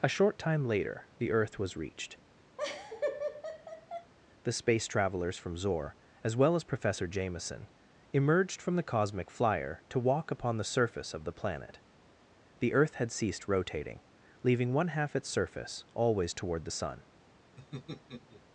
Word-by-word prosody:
A 145 - +6
short 200 +8 +4
time 155 -4 +2
later 110 -4 -1
the - - 0
earth 110 0 +2
was 95 -3 -3
reached. - - -8 2.3
The 120 - +1
space 115 -2 +3
travelers 95 -3 0
from 85 -2 -7
Zor, 100 +3 -2 0.3
as 115 +1 0
well 140 +6 +7
as 165 - +1
Professor 100 - -1
Jameson, 90 -2 -4 0.5
emerged 155 +7 +5
from 180 -1 0
the 170 - 0
cosmic 105 -5 0
flyer - - 0
to - - 0
walk 130 +6 +2
upon 120 -5 -1
the 105 - -2
surface - - +1
of - - -8
the - - -5
planet. - - -6 0.8
The 120 - +3
earth 150 +3 +6
had 120 -3 -1
ceased 105 -3 -2
rotating, 95 -2 -1 0.4
leaving 125 0 +4
one 160 +6 +3
half 150 -3 -1
its 135 - -1
surface - - -3
always 110 -7 +2
toward 85 -7 -4
the - - -8
sun. - - -4
115 Hz, 145 wpm, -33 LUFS, 100-145 Hz, 2.3 s, well